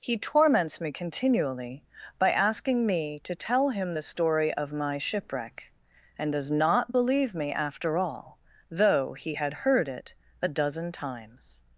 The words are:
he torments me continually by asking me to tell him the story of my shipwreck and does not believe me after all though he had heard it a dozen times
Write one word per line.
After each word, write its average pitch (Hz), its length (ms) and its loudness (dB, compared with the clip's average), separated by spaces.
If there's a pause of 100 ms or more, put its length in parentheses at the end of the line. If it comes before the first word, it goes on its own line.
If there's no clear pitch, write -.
he 240 140 -2
torments 240 640 4
me 156 100 -2
continually 143 920 0 (340)
by 185 140 4
asking 226 560 2
me 156 320 0
to 175 160 -6
tell 262 340 2
him 190 240 -2
the 160 120 -2
story 156 520 2
of 147 180 -4
my 147 260 -2
shipwreck - 760 -6 (440)
and 151 160 -2
does 143 200 -2
not 156 420 2
believe 254 420 2
me 147 200 -4
after 156 440 -4
all 147 400 -6 (320)
though 165 440 2
he 151 220 -8
had 147 180 -4
heard 233 340 2
it - 260 -10 (280)
a 180 60 0
dozen 156 440 -2
times 123 720 -10 (160)